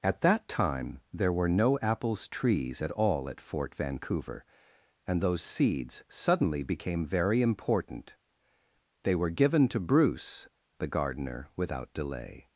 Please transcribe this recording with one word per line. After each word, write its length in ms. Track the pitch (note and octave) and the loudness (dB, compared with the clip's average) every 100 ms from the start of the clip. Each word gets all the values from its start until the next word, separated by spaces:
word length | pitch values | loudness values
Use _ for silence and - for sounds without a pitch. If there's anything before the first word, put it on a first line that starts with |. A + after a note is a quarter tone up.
At 180 | F#2+ - | 0 2
that 260 | E3+ A3 - | 2 2 -2
time 540 | - F2 C2+ B1 C2+ _ | 0 0 0 -6 -8 _
there 180 | E2+ F#2 | 0 2
were 180 | F2 F2 | 4 4
no 280 | F#2 A#2 C#3 | 4 4 2
apples 480 | G#2+ A2+ A#2 G#2+ - | 0 0 -2 -4 -6
trees 540 | - B2+ F2+ B1+ - | 0 2 2 0 -4
at 100 | D#2 | -4
all 380 | - G#2+ D2+ C2 | 0 2 2 -2
at 100 | - | -10
Fort 360 | - D2+ C2+ | -6 -4 -4
Vancouver, 720 | - C#2+ C2+ - D#2+ - A#1 _ _ _ _ _ _ | -4 -4 -4 -2 -4 -4 -12 _ _ _ _ _ _
and 160 | - F2+ | -2 0
those 220 | F2+ F2 | 2 0
seeds 600 | - - C3 D2 B1 - _ | -4 0 0 0 -6 -12 _
suddenly 540 | - - F3 F#2 D2 | -4 0 2 0 -2
became 420 | C#2 E2+ F#2 E2+ | -4 -4 -2 -2
very 360 | D#2 F2+ F#2 A#2 | 0 0 2 2
important. 760 | A#2 G#2+ - G#2 - A#1+ - - _ _ _ _ _ _ _ _ | 2 0 0 -2 -2 -12 -12 -20 _ _ _ _ _ _ _ _
They 100 | - | 0
were 160 | F2+ F2 | 2 0
given 380 | F2 C#3 D#3+ B2+ | 2 4 4 4
to 100 | A2 | 2
Bruce, 680 | F2 D3 C3+ C2 - - - _ _ _ | 2 4 4 0 -8 -12 -16 _ _ _
the 80 | D2+ | -2
gardener, 640 | E2 C#2+ C2 C2+ B1 C#2+ | 0 -2 -2 -6 -8 -10
without 380 | - F2 C#2 B1 | -6 -4 -4 -6
delay. 540 | - C#2+ C2 G1+ - _ | -6 -6 -6 -10 -16 _